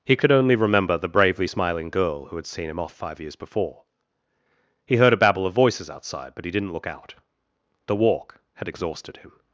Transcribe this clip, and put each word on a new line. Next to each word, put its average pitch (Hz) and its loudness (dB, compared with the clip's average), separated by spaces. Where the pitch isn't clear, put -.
He 135 4
could 143 2
only 131 4
remember 101 2
the 85 -6
bravely 92 2
smiling 85 -4
girl 78 -2
who 85 -14
had 82 -10
seen 82 -10
him 80 -8
off 80 -8
five 82 -12
years 78 -14
before. - -6
He 131 2
heard 120 6
a 104 2
babble 98 4
of 92 -2
voices 110 0
outside, 67 -14
but 85 -12
he 87 -6
didn't 98 -4
look 82 -10
out. - -16
The 104 -2
walk 107 0
had - -10
exhausted 82 -10
him. 76 -20